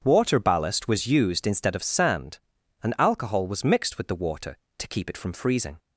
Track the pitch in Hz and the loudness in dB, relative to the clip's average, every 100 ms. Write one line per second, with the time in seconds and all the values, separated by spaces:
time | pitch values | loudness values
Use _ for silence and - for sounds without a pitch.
0 | 131 180 233 131 101 85 78 - - 107 | 6 4 6 2 4 2 0 -4 -2 -2
1 | 117 147 101 87 107 101 98 92 - - | 2 2 2 0 -2 0 -2 -2 -2 0
2 | 175 87 67 - _ _ _ _ 117 120 | 2 0 -6 -18 _ _ _ _ -4 2
3 | 175 233 110 104 92 101 135 240 - - | 2 2 -2 0 0 -2 2 2 0 -8
4 | - 87 85 78 - 67 _ - - 110 | -6 -4 -4 -4 -10 -12 _ -14 -6 -6
5 | - - 95 87 123 127 80 76 _ | -6 -6 -8 -4 0 0 -4 -12 _